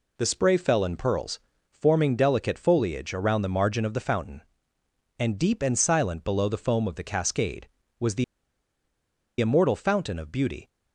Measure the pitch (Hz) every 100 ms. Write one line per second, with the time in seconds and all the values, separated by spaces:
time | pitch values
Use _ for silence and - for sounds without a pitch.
0 | _ - 117 - 185 185 156 113 92 85
1 | 127 90 - - _ _ _ _ 147 160
2 | 147 120 135 127 - - - 170 101 69
3 | - 92 104 110 95 92 101 113 110 113
4 | - 104 73 71 _ _ _ _ _ _
5 | _ - 120 101 180 226 135 120 - 165
6 | 107 82 104 101 101 104 - 113 104 85
7 | - 98 87 - 98 - - _ _ _
8 | 117 104 123 _ _ _ _ _ _ _
9 | _ _ _ - 110 147 170 104 - 202
10 | - 82 78 127 131 73 - _ _